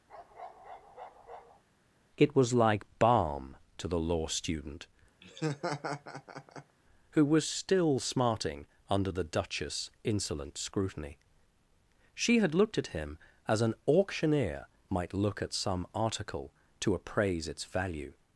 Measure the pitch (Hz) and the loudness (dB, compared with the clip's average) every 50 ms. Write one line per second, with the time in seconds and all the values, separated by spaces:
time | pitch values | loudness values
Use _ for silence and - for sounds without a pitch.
0 | _ _ - - - _ - 339 - - - - - - - - - - - 254 | _ _ -20 -20 -20 _ -18 -16 -16 -16 -18 -20 -20 -18 -18 -20 -20 -20 -20 -20
1 | 254 - - - - - - - - - - _ _ _ _ _ _ _ _ _ | -20 -20 -20 -20 -20 -20 -20 -20 -20 -20 -20 _ _ _ _ _ _ _ _ _
2 | _ _ _ - 151 147 - 135 131 117 127 120 113 110 107 104 - _ _ _ | _ _ _ 2 2 4 6 2 4 4 4 4 4 4 4 0 -4 _ _ _
3 | 113 113 123 110 90 76 73 69 67 67 67 - - _ _ - - 80 87 85 | 6 6 6 6 4 2 -2 -6 -8 -12 -16 -18 -20 _ _ -10 -6 -2 -2 0
4 | 80 82 87 80 80 82 - - - - 82 78 71 76 71 - - _ _ _ | 0 0 0 0 0 -4 -6 -6 -4 -4 -6 -6 -6 -12 -14 -14 -16 _ _ _
5 | _ _ _ _ - - - - 156 156 143 143 - 175 147 143 - 147 143 143 | _ _ _ _ -20 -20 -10 -6 -4 -4 -4 -4 -4 -6 -6 -4 -6 -8 -8 -8
6 | _ 143 131 131 _ - - - - - - 139 - _ _ _ _ _ - _ | _ -16 -16 -16 _ -16 -18 -18 -18 -18 -20 -20 -20 _ _ _ _ _ -20 _
7 | _ _ - 160 151 139 160 156 147 - - - - - 190 190 170 156 139 120 | _ _ 2 2 4 6 4 2 2 0 -6 -8 0 2 2 4 4 4 2 2
8 | - - - 139 127 120 110 - - 82 73 71 73 _ _ _ _ - 98 101 | 0 -2 0 2 2 2 2 0 -4 -6 -6 -8 -14 _ _ _ _ 0 0 2
9 | 95 95 82 92 85 80 - 107 92 - - - - 71 - - - - _ _ | 2 0 -2 -4 -4 0 -2 -2 -2 -2 -6 -6 -6 -6 -6 -8 -10 -10 _ _
10 | - - 107 101 - - 87 73 71 76 _ - - - - 104 98 92 - - | -4 -2 -2 0 -2 -4 -6 -6 -8 -10 _ -10 -10 -4 -2 -2 -2 -2 -4 -8
11 | 76 71 - _ _ _ _ _ _ _ _ _ _ _ _ _ _ _ _ _ | -10 -10 -12 _ _ _ _ _ _ _ _ _ _ _ _ _ _ _ _ _
12 | _ _ _ - - - 240 233 208 165 143 180 214 220 - 147 - - - 80 | _ _ _ -2 2 4 4 4 4 4 4 2 2 2 0 -4 -4 -2 -6 -6
13 | 76 73 73 - - - _ _ _ - 113 107 117 113 110 _ _ - 143 185 | -6 -6 -10 -12 -16 -20 _ _ _ 0 2 4 4 2 2 _ _ 4 4 4
14 | 196 - - - - 156 151 147 120 82 71 67 - _ _ _ _ _ 95 90 | 4 2 -2 -2 0 2 2 2 0 -2 -4 -8 -10 _ _ _ _ _ -2 -2
15 | 87 - - 95 101 104 98 - 87 - - - - 104 92 90 90 - - 98 | -2 -2 -2 0 0 0 0 -2 -6 -6 -4 -4 -2 -2 -2 -2 -4 -4 -2 -2
16 | 110 107 - - - - - 73 69 67 _ _ _ _ _ _ - 107 92 87 | 0 0 -2 -4 -8 -8 -8 -8 -10 -10 _ _ _ _ _ _ 0 0 0 0
17 | _ - - 120 107 98 90 82 78 85 71 - - - - 92 92 92 82 76 | _ -4 0 0 2 2 0 -2 -4 -8 -10 -10 -12 -6 -4 -4 -4 -4 -6 -8
18 | 71 67 - _ _ _ _ | -10 -12 -14 _ _ _ _